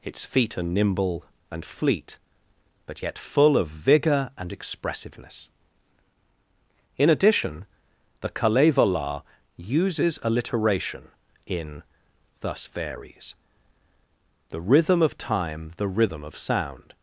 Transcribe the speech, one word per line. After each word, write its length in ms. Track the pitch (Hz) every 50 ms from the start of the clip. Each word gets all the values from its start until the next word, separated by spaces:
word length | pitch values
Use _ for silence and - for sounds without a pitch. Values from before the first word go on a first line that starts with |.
| _
Its 220 | 92 - - -
feet 320 | - - 131 120 107 -
are 60 | 95 87
nimble 600 | 85 87 101 104 101 95 101 98 92 87 82 - _ _ _ _ _
and 120 | 82 85 82
fleet, 540 | - - - 151 143 110 76 _ - - _ _ _ _ _ _ _ _ _ _ _ _ _ _
but 180 | - 78 -
yet 180 | - 85 - -
full 380 | - - - 143 147 151 143
of 120 | 117 90 76
vigor 600 | 78 78 78 131 147 156 - 160 147 139 135 - _
and 160 | - 92 87
expressiveness. 960 | 98 - - - - _ - 87 78 - - 80 - - 64 - - - - _ _ _ _ _ _ _ _ _ _ _ _ _ _ _ _ _ _ _ _ _ _ _ _ _ _ _ _ _ _
In 120 | - 139 160
addition, 560 | 156 - - 214 - - - 85 76 87 101 _ _ _ _ _ _ _ _ _ _ _
the 80 | - -
Kalevala 920 | _ - 120 110 110 127 147 165 139 135 120 101 90 80 73 73 73 73 - _ _ _ _ _ _
uses 640 | - 87 90 123 156 185 196 165 151 151 170 - -
alliteration, 880 | - 113 113 120 117 - - 113 107 110 101 90 - - - 64 67 - _ _ _ _ _ _ _
in 360 | - 92 85 80 76 73 73 - _ _ _ _ _ _ _ _ _ _ _
thus 280 | - 92 73 - - -
varies 640 | - 87 82 76 67 62 - - - _ - - - _ _ _ _ _ _ _ _ _ _ _ _ _ _ _ _ _ _ _ _ _ _ _
the 100 | - 85
rhythm 420 | 87 95 127 156 165 - 185 175
of 140 | 165 151 -
time 540 | - - - 117 95 87 80 78 78 80 78 80
the 100 | - 104
rhythm 360 | 98 92 107 113 92 82 73
of 140 | 73 76 -
sound. 580 | - - - 123 101 80 71 67 - - _ - _